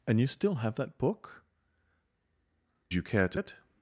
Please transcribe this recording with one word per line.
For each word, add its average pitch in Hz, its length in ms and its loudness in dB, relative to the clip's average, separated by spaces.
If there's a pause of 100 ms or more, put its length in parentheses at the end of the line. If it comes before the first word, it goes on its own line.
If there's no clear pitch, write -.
And 110 120 4
you 127 80 4
still 196 280 0
have 113 200 -4
that - 220 -6
book?"" - 480 -4 (1500)
You 90 80 2
care 95 260 2
to - 120 -2
it? - 220 -6 (260)